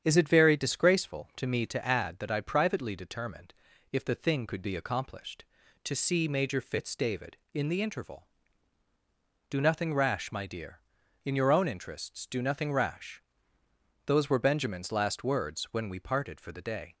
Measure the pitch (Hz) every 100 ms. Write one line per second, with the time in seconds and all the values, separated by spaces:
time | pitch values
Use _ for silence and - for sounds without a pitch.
0 | 160 160 156 165 160 151 131 - 175 190
1 | - 76 76 - 127 123 113 123 123 127
2 | 87 87 107 107 - 147 175 175 123 95
3 | 92 - 117 85 - - _ _ _ 135
4 | - 120 - 151 110 95 98 90 - 123
5 | 135 90 - - - _ _ _ - 139
6 | - 175 160 139 135 135 - 104 - -
7 | 123 95 - - _ 151 143 180 214 170
8 | - - _ _ _ _ _ _ _ _
9 | _ _ _ _ _ 139 147 160 165 143
10 | 135 101 - 104 98 90 76 - _ _
11 | _ _ 139 135 135 160 185 92 - 78
12 | - - - 127 127 143 147 139 98 -
13 | - - _ _ _ _ _ _ _ _
14 | - 147 143 131 135 147 120 92 92 107
15 | 104 - 123 139 76 78 - 113 107 92
16 | - 135 135 78 - 82 - 107 85 _